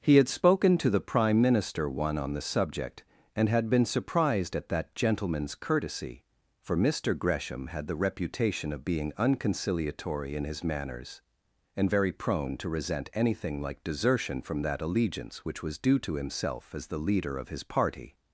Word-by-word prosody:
He 145 - +8
had 140 -2 +9
spoken 180 +5 +6
to - - +3
the - - +3
Prime 110 -3 +4
Minister 105 -11 +3
one 75 +3 -2
on 70 -1 -3
the 75 - -4
subject, - - -2 0.3
and 110 0 +4
had 115 0 +2
been 125 0 +5
surprised 115 - +1
at - - -5
that - - -3
gentleman's 85 -10 0
courtesy; - - -3 0.4
for - - -3
Mister - - +2
Gresham 65 +2 -2
had 75 -3 -7
the 85 - -4
reputation 95 -2 -1
of 70 -3 -9
being 75 -3 -2
unconciliatory 85 - -1
in 75 -1 -3
his 75 +2 -6
manners, 70 -7 -5 0.6
and 100 0 +3
very 100 -1 +3
prone 70 -5 -2
to - - -5
resent 80 -3 -3
anything 105 -10 0
like 70 0 -7
desertion 85 - +1
from 75 +3 -4
that 75 -3 -2
allegiance 90 +5 -2
which - - -6
was 75 -1 -5
due 135 - +4
to 80 - -4
himself 70 -1 -5
as - - -8
the 75 - -5
leader 80 -6 0
of 65 - -8
his - - -7
party. - - -2
85 Hz, 175 wpm, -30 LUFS, 75-110 Hz, 0.6 s, had